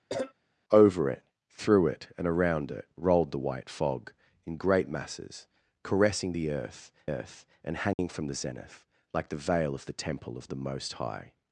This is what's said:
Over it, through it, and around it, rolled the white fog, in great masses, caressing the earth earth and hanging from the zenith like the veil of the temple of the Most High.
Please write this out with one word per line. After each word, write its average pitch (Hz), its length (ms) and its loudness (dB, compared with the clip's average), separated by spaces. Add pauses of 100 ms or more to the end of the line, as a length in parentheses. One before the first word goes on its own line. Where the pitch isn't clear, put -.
(720)
Over 95 380 8
it, 62 140 -6 (260)
through 98 380 4
it, - 300 -4
and 87 100 -2
around 82 440 2
it, - 160 -10 (100)
rolled 85 340 4
the 71 80 -4
white 65 300 -6
fog, 65 420 -4 (340)
in 82 120 -8
great 92 320 2
masses, - 580 -10 (340)
caressing 98 520 2
the 85 180 -2
earth 64 420 -6 (140)
earth - 400 -8 (180)
and 82 140 -6
hanging 92 300 -2
from 78 200 -6
the 69 60 -6
zenith 62 520 -10 (260)
like 82 180 -4
the 82 60 -6
veil 78 380 0
of 67 120 -10
the 71 60 -10
temple 67 460 -8
of 65 80 -14
the - 100 -8
Most 67 380 -8
High. 50 380 -8 (200)